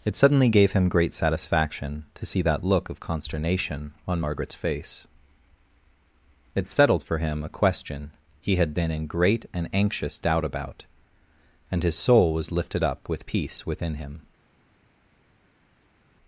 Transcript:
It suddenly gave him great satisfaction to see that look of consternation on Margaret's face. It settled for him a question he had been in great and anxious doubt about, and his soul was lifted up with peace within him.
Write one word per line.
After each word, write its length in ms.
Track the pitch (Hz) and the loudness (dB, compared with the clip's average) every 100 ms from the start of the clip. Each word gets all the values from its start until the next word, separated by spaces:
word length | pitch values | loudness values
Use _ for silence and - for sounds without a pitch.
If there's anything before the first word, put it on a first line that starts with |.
It 120 | - | -2
suddenly 340 | - 139 139 127 | 4 4 6 6
gave 240 | 107 98 | 6 6
him 160 | 101 90 | 4 2
great 240 | 90 85 | 2 2
satisfaction 920 | - 80 78 - 80 78 - 71 73 - | 0 0 0 0 0 0 -4 -8 -8 -12
to 120 | - - | -6 -2
see 160 | 98 | 0
that 200 | 82 76 | 0 0
look 260 | 92 95 - | 0 0 -2
of 120 | 85 | -12
consternation 880 | - 80 - 76 80 92 - 73 73 - - | -6 -6 -4 -4 -2 -2 -2 -6 -8 -10 -4
on 140 | 87 | -2
Margaret's 340 | 76 73 71 | -2 -4 -8
face. 540 | - 87 73 - - - _ _ _ _ _ _ _ _ _ _ _ _ _ _ | -6 -4 -4 -8 -14 -16 _ _ _ _ _ _ _ _ _ _ _ _ _ _
It 140 | - 90 | -4 0
settled 360 | - 139 87 | 4 4 2
for 140 | - 80 | 0 -2
him 260 | 80 76 | -2 -2
a 60 | 76 | -6
question 640 | - 98 - - 71 73 _ _ _ | 2 2 2 -6 -10 -10 _ _ _
he 180 | - 90 | -2 2
had 180 | 82 78 | 2 0
been 160 | 82 | -2
in 160 | 80 78 | -2 -4
great 380 | 85 90 110 - | 2 2 2 -4
and 140 | 90 82 | -6 -2
anxious 440 | 98 101 - 73 - | 0 0 0 -4 -2
doubt 280 | 85 82 76 | 0 0 0
about, 400 | 73 69 - - _ _ _ _ _ _ _ _ | -6 -10 -14 -20 _ _ _ _ _ _ _ _
and 100 | 90 | 0
his 140 | 85 - | 0 0
soul 380 | - 123 85 | 4 4 4
was 180 | 80 78 | 0 -2
lifted 320 | 85 - 90 | -4 -2 -2
up 260 | 78 67 - | -2 -4 -8
with 180 | 82 | -8
peace 400 | - 104 71 - | -4 -4 -4 -6
within 300 | - 78 85 | -6 -6 -4
him. 320 | 76 71 80 _ _ _ _ _ _ _ _ _ _ _ _ _ _ _ _ _ _ _ _ | -6 -10 -14 _ _ _ _ _ _ _ _ _ _ _ _ _ _ _ _ _ _ _ _